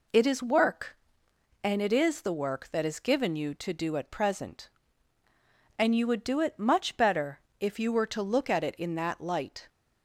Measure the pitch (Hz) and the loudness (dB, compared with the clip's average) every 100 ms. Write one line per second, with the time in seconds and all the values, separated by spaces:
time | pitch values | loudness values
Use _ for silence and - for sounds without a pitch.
0 | _ 226 247 262 247 285 - - - - | _ 4 4 0 2 4 4 0 -14 -14
1 | _ _ _ _ _ _ 208 208 208 240 | _ _ _ _ _ _ -2 0 2 4
2 | 330 294 202 160 139 135 - 170 156 151 | 4 0 -4 -2 -2 -4 -4 -2 -2 -2
3 | - 285 190 156 147 147 - 165 165 151 | 0 2 2 -2 -4 -6 -8 -4 -2 -4
4 | - - 208 190 101 - - _ _ _ | -6 -2 -2 -2 -10 -12 -20 _ _ _
5 | _ _ _ _ _ _ _ - 226 233 | _ _ _ _ _ _ _ 0 2 2
6 | 233 233 240 277 320 - 214 349 - - | 2 -2 0 0 -2 -2 0 2 0 2
7 | 220 170 143 139 _ _ 202 - 226 233 | 2 2 -4 -10 _ _ -6 -2 0 0
8 | 220 220 196 247 269 180 151 - 175 165 | -2 -4 0 0 2 0 0 -4 -4 -2
9 | 170 - 170 170 135 - - _ _ _ | -4 -4 -4 -4 -4 -12 -20 _ _ _